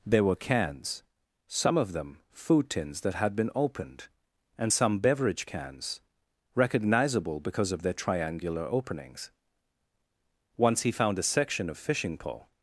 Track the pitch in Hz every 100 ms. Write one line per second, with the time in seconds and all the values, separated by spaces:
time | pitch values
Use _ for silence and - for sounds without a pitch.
0 | - 110 98 92 - 123 82 69 - -
1 | _ _ _ _ _ - 175 170 104 82
2 | 71 71 _ - - 160 131 87 73 73
3 | 98 - 104 101 113 127 143 - 67 65
4 | - _ _ _ _ - 113 - 113 101
5 | 117 139 127 85 - 85 69 67 - -
6 | _ _ _ _ _ - 123 120 107 113
7 | 139 117 82 76 78 98 98 90 90 90
8 | - 90 80 85 87 82 82 131 131 78
9 | 65 64 - _ _ _ _ _ _ _
10 | _ _ _ _ _ - 117 117 117 -
11 | 110 95 - - 143 - 87 76 - 147
12 | - 78 80 57 - _